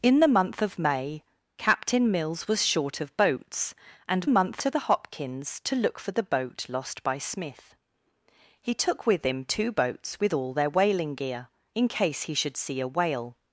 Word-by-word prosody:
In 255 +4 +7
the 325 - +9
month 195 -5 +3
of 205 -3 -2
May, 145 0 -1 0.4
Captain 235 +2 +4
Mills 165 -4 -2
was 215 0 +3
short 145 -2 +1
of 145 -2 -7
boats, - - +1 0.3
and 185 0 0
month 190 -8 +3
to 275 - +1
the 305 -1 -2
Hopkins 135 -1 -2
to 270 - 0
look 240 - 0
for 200 - -6
the 230 - +1
boat 130 - -3
lost 130 +1 -6
by 130 0 -1
Smith. 155 -1 -7 0.8
He 240 - -2
took 355 +8 0
with 200 - +3
him 130 0 -1
two 215 - 0
boats 125 - -2
with 205 -3 +1
all 130 -3 -2
their 145 0 +2
whaling 185 -5 +2
gear, 125 -3 -6 0.3
in 240 +2 +3
case 170 - 0
he 155 - -5
should 145 -1 0
see 135 -1 -3
a 130 - -2
whale. 130 -7 -1
160 Hz, 185 wpm, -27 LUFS, 135-210 Hz, 0.8 s, the